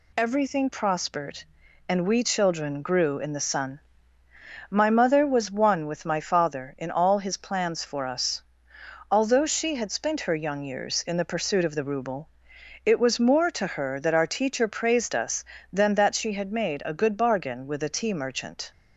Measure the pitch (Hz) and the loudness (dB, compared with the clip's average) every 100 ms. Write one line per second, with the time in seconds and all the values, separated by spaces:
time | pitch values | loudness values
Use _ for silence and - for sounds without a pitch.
0 | _ - 233 277 269 277 269 - 208 180 | _ -2 0 0 -2 -2 -2 -2 -2 -2
1 | - 147 143 - - _ - _ - 185 | -4 -8 -10 -14 -20 _ -20 _ -2 0
2 | 175 240 240 - 196 165 147 143 143 180 | 2 0 0 2 2 2 -4 -6 0 2
3 | 156 143 151 147 - 151 135 139 _ _ | 2 0 -4 -6 -4 -4 -4 -10 _ _
4 | _ _ _ - - - - 196 214 226 | _ _ _ -20 -20 -18 -2 2 4 6
5 | 247 285 294 254 202 202 214 180 151 151 | 6 6 4 2 0 2 4 4 -2 -6
6 | 165 156 - 175 165 135 131 - 165 - | -2 -4 2 2 2 0 -12 -10 -4 2
7 | 185 202 190 - - 190 175 165 - 143 | 4 2 0 -8 -4 -2 -2 -4 -6 -6
8 | 131 127 - - _ _ _ - - - | -6 -4 -4 -6 _ _ _ -20 -20 -20
9 | - 208 220 254 302 - 320 277 208 - | 0 2 4 4 2 -2 -2 -4 -4 -4
10 | 302 311 - 156 151 143 143 127 117 - | -4 -2 -2 -2 -2 -4 -6 -8 -6 -6
11 | - 175 170 170 - 196 170 151 139 139 | -2 -2 -2 -4 0 0 2 -2 -4 -6
12 | 127 135 156 _ _ - - - - 226 | -6 -10 -12 _ _ -20 -20 -4 2 4
13 | 240 226 240 294 339 - 185 - 135 135 | 4 4 4 6 4 -2 -6 -4 -4 -2
14 | 156 160 160 - 269 - 220 - 233 240 | 2 2 2 0 -4 0 -2 0 2 2
15 | 214 120 120 - - - - 185 208 202 | 0 -4 -4 -6 -10 -20 -6 0 2 4
16 | 208 - 220 196 196 226 202 143 - 156 | 2 2 -4 -4 -4 -2 -2 -4 -6 0
17 | 220 208 240 208 135 123 135 147 147 - | 0 2 2 2 -2 -8 -6 -4 -4 -4
18 | 226 175 131 - 82 80 - _ _ | -4 -4 -4 -8 -10 -12 -16 _ _